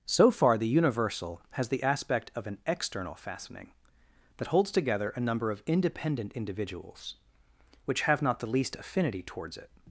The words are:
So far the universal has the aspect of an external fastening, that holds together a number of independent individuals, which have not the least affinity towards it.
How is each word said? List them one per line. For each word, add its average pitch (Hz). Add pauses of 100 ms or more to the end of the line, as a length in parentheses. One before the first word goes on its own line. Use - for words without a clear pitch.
So 226
far 123
the 110
universal 113 (100)
has 123
the 131
aspect 135
of 107
an 101
external 95
fastening, - (680)
that -
holds 196
together 107
a -
number 117
of 101
independent 156
individuals, 95 (680)
which 135
have 151
not 127
the 110
least 127
affinity 123
towards -
it. - (180)